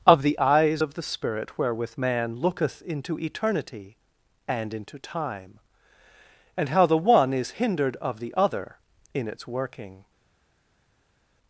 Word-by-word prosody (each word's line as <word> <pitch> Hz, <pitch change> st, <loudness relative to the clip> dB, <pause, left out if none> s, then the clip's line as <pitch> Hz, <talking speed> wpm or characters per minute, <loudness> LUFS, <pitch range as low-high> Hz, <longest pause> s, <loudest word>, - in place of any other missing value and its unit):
Of 170 Hz, -5 st, +11 dB
the 145 Hz, +1 st, +2 dB
Eyes 155 Hz, +1 st, +5 dB
of 150 Hz, -2 st, 0 dB
the 170 Hz, -, -5 dB
Spirit 110 Hz, -7 st, -5 dB
wherewith 115 Hz, -1 st, -2 dB
Man 120 Hz, -2 st, -1 dB
looketh 170 Hz, -5 st, -1 dB
into 160 Hz, -1 st, -5 dB
Eternity 155 Hz, -, -4 dB, 0.5 s
and 110 Hz, -1 st, -3 dB
into 110 Hz, +6 st, -10 dB
Time, 110 Hz, -, -7 dB, 1.0 s
and 150 Hz, -, -1 dB
how 185 Hz, +3 st, +7 dB
the 160 Hz, -1 st, +4 dB
one 160 Hz, -, +6 dB
is 125 Hz, -2 st, -2 dB
hindered 170 Hz, -, 0 dB
of 125 Hz, -6 st, -5 dB
the 120 Hz, 0 st, -8 dB
other 195 Hz, +2 st, 0 dB, 0.4 s
in 130 Hz, -5 st, -3 dB
its 105 Hz, -, -10 dB
Working. 120 Hz, -6 st, -8 dB
135 Hz, 135 wpm, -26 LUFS, 115-160 Hz, 1.0 s, Of